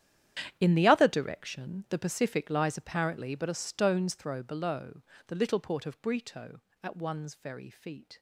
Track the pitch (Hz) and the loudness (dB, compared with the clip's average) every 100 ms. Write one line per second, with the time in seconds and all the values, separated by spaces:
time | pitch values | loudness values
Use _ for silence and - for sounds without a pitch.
0 | _ _ _ - - _ 180 165 190 302 | _ _ _ -14 -14 _ 6 8 8 8
1 | 285 151 - 82 - - 131 180 - - | 8 4 -2 -8 -10 -10 -8 -10 -4 -4
2 | 175 - 233 156 - 151 156 - - 175 | -2 0 0 0 0 0 2 -2 -6 -2
3 | 165 165 127 139 170 170 - - 202 185 | -2 -2 -8 -4 -4 -4 -8 2 4 4
4 | 185 - 151 131 123 151 170 135 - - | 0 -4 -6 -6 -6 -4 -2 -4 -8 -16
5 | _ - - 170 240 208 - 156 151 - | _ -20 -12 -2 0 0 0 -4 -4 -6
6 | 226 240 - 131 117 - _ _ 185 175 | -4 -4 -6 -14 -14 -16 _ _ -12 -6
7 | 160 156 151 - 139 127 131 - 175 143 | -6 -6 -8 -12 -12 -12 -14 -14 -14 -14
8 | - - | -16 -20